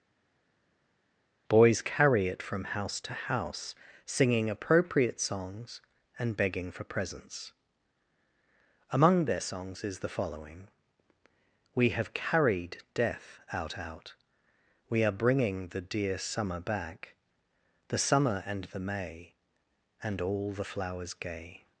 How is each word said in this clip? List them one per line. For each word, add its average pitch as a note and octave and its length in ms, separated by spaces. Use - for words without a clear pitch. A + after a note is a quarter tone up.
Boys A2+ 320
carry C3 460
it F#2 160
from G2 220
house - 360
to - 120
house - 640
singing A#2 460
appropriate D3+ 720
songs G2 600
and A#2 180
begging F#2 360
for - 120
presents. - 680
Among E3 360
their F#2 140
songs F#2 440
is G2 160
the - 80
following: D#2 580
"We B2 180
have A2 280
carried G#2 640
Death - 440
out E2 260
out, E2 380
We A2+ 140
are G2+ 180
bringing A2+ 460
the F#2+ 120
dear F#2+ 380
Summer F#2+ 400
back, F#2 560
The A2 80
Summer B2+ 460
and G2 200
the - 160
May F#2 540
And G2+ 180
all G2+ 300
the G2 160
flowers F2+ 480
gay." E2+ 520